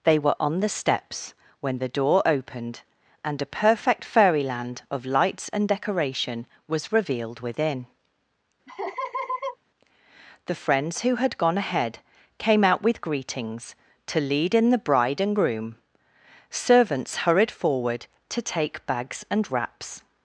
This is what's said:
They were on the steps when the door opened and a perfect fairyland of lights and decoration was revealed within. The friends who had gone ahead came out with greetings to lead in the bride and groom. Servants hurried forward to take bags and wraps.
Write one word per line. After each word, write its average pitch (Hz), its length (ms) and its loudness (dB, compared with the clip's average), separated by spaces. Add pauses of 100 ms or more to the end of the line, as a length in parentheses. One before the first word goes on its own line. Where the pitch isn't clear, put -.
They 156 140 6
were 147 220 2
on 156 200 0
the 208 100 0
steps - 640 -4 (260)
when 131 180 -4
the 127 120 -4
door 143 360 2
opened 127 560 -2 (420)
and 147 160 -4
a - 160 -8
perfect 220 480 2
fairyland 135 840 2
of 131 160 -6
lights 135 440 0
and 208 180 0
decoration 139 800 -2 (200)
was 156 240 -2
revealed 120 500 -2
within. 127 460 -4 (2500)
The 175 80 -4
friends 147 460 0
who 247 160 2
had 247 200 0
gone 170 200 2
ahead 170 420 -2 (400)
came 214 240 4
out 185 180 4
with 226 200 0
greetings 123 760 -6 (320)
to 160 140 0
lead 147 340 0
in 226 160 6
the 247 60 6
bride 139 440 2
and 208 140 0
groom. 113 400 -2 (720)
Servants 220 680 2
hurried 180 340 2
forward 123 560 -2 (220)
to - 120 -4
take - 460 -4
bags 127 420 -6
and 208 220 0
wraps. - 520 -6 (220)